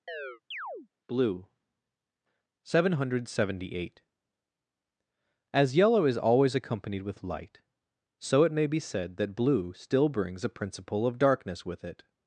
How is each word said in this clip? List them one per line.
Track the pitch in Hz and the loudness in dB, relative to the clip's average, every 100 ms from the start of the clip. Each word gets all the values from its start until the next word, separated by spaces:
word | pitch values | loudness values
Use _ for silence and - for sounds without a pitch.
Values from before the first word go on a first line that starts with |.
| - - - 466 _ - 831 494 247 _ - | -10 -10 -10 -14 _ -12 -12 -12 -16 _ -6
BLUE. | 123 120 90 95 _ _ _ _ _ _ _ _ _ _ _ | 0 0 -2 -12 _ _ _ _ _ _ _ _ _ _ _
Seven | - 165 180 | 0 2 2
hundred | 156 131 123 120 | 0 0 -2 -2
seventy | - 98 95 92 | -2 -2 -2 -6
eight. | 90 85 _ _ _ _ _ _ _ _ _ _ _ _ _ _ _ _ | -6 -8 _ _ _ _ _ _ _ _ _ _ _ _ _ _ _ _
As | 135 139 139 | 2 4 4
yellow | 208 226 147 | 4 6 2
is | 117 | 2
always | 113 123 135 | 4 6 4
accompanied | 131 - 110 107 98 | 2 -4 -6 -4 -6
with | 98 92 | -8 -10
light, | 92 80 87 _ _ _ _ _ _ _ | -8 -8 -10 _ _ _ _ _ _ _
so | - 135 | 0 4
it | 165 | 4
may | 151 151 | 2 0
be | 156 | -2
said | - 101 90 90 | -4 -6 -6 -4
that | 101 | -4
blue | 98 123 123 90 | 0 2 2 -2
still | 92 - 131 151 | -10 -2 2 2
brings | 123 90 92 | 0 -4 -4
a | 117 | -8
principle | - 98 - 92 107 | -6 -8 -8 -6 -2
of | 120 120 | -2 2
darkness | 139 131 - 87 | 2 2 -2 -10
with | 90 87 | -8 -10
it. | 87 82 _ _ | -10 -14 _ _